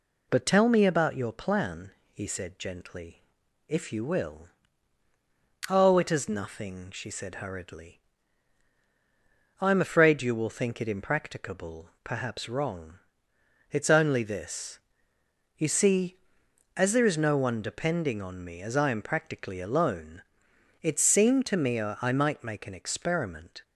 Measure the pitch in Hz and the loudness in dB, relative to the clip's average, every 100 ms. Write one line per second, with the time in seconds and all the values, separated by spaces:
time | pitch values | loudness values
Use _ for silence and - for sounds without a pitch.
0 | _ _ _ 127 - 190 233 226 196 170 | _ _ _ 0 4 4 6 6 6 4
1 | 156 131 117 - - 208 113 82 95 _ | 0 0 -6 -6 -2 -2 -2 -6 -14 _
2 | _ - 101 - 90 90 98 90 - 92 | _ -10 -8 -8 -10 -10 -10 -10 -12 -14
3 | 85 _ _ _ _ _ _ 165 - 107 | -14 _ _ _ _ _ _ -6 -4 -6
4 | 123 180 82 76 87 _ _ _ _ _ | -2 -2 -4 -8 -20 _ _ _ _ _
5 | _ _ _ _ _ _ - 190 190 180 | _ _ _ _ _ _ 0 6 6 6
6 | 170 156 - 104 98 - 101 92 92 - | 4 -2 -2 -6 -6 -10 -10 -10 -12 -12
7 | 110 - 95 - 98 95 90 82 82 _ | -12 -10 -12 -10 -10 -10 -12 -18 -18 _
8 | _ _ _ _ _ _ _ _ _ _ | _ _ _ _ _ _ _ _ _ _
9 | _ _ _ _ _ _ 190 190 160 - | _ _ _ _ _ _ 2 2 4 6
10 | 160 147 123 113 110 - 120 - 113 101 | 6 6 0 -2 -4 -2 -4 -2 -4 -4
11 | - 147 - - - 92 85 82 82 _ | -2 -4 -4 -12 -10 -10 -10 -12 -18 _
12 | - 117 123 - - 123 143 90 80 90 | -8 -6 -6 -10 -6 -4 -4 -6 -14 -20
13 | _ _ _ _ _ _ _ 143 - 156 | _ _ _ _ _ _ _ -2 6 6
14 | 156 131 104 98 73 - - - _ _ | 6 2 -2 -6 -8 -12 -12 -16 _ _
15 | _ _ _ _ _ _ 151 - 202 190 | _ _ _ _ _ _ -2 4 4 4
16 | 180 _ _ _ _ _ _ - 196 240 | 0 _ _ _ _ _ _ 0 2 4
17 | 233 156 151 143 127 117 104 - 160 170 | 4 4 2 4 2 0 -6 -2 -2 0
18 | 151 107 92 92 87 85 101 135 147 110 | -2 -4 -8 -10 -12 -10 -2 0 2 0
19 | - 156 _ 110 - 92 90 143 165 90 | -2 -6 _ -12 -8 -8 -2 0 0 -2
20 | 78 82 _ _ _ _ _ _ 170 143 | -10 -18 _ _ _ _ _ _ -4 2
21 | - 202 220 269 - 196 135 120 104 101 | 2 6 6 4 2 0 0 0 -4 -2
22 | 123 135 147 - 117 104 - 90 - - | 0 2 0 -2 -8 -10 -10 -12 -8 -4
23 | 175 175 107 80 87 - _ | -2 -2 -4 -8 -16 -20 _